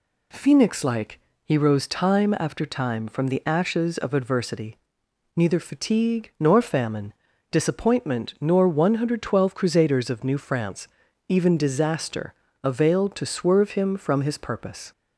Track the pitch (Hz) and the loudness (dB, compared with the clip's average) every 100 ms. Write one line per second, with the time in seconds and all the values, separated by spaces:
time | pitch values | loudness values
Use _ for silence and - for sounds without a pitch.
0 | _ _ _ - 277 285 226 - 139 117 | _ _ _ -2 4 6 6 2 -2 -2
1 | 107 - _ _ - 151 147 143 - - | -6 -12 _ _ -2 2 4 2 0 -2
2 | 185 196 208 202 156 - 151 - 127 113 | 2 2 2 0 -4 -6 -8 -4 -4 -4
3 | 110 - 131 131 - 160 185 170 170 170 | -6 -4 -2 -2 -2 -2 -2 -2 -2 -4
4 | 131 143 120 127 - 107 110 - _ _ | -2 -2 0 -2 -2 -8 -10 -14 _ _
5 | _ _ _ - 170 170 - - - 220 | _ _ _ 0 2 0 -4 -12 -2 0
6 | 226 226 220 _ 156 214 233 139 113 107 | 0 -2 -8 _ 4 4 4 -2 -2 -4
7 | 101 _ _ _ _ 165 - - 226 247 | -8 _ _ _ _ 0 0 -2 0 0
8 | 160 120 - - 147 180 185 147 175 220 | 0 -4 -6 -6 0 4 4 4 2 2
9 | 233 233 - 196 190 - 185 165 156 131 | -2 -4 0 0 0 0 0 2 4 2
10 | 123 117 131 139 - 131 104 92 - _ | -2 -4 -4 -4 -4 -6 -4 -10 -18 _
11 | _ _ - 185 180 165 147 131 156 160 | _ _ -2 0 2 2 0 0 -2 -2
12 | - - - _ _ _ 135 123 156 185 | -6 -8 -10 _ _ _ -4 2 2 2
13 | 196 - 135 - 175 190 202 - 196 196 | -2 -4 -8 -2 2 2 2 0 -2 -2
14 | - 139 143 - - 117 104 - - _ | -2 0 0 -4 -8 -8 -10 -14 -18 _
15 | _ | _